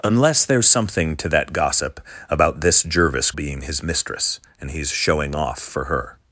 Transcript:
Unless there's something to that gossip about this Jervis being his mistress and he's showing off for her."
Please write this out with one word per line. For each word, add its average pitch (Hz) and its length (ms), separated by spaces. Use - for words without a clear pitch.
Unless 127 420
there's 127 220
something 92 500
to - 120
that - 240
gossip 71 460
about 78 320
this 87 220
Jervis 85 480
being 69 320
his - 200
mistress - 560
and 71 100
he's 73 200
showing 73 440
off 76 240
for - 260
her." 65 320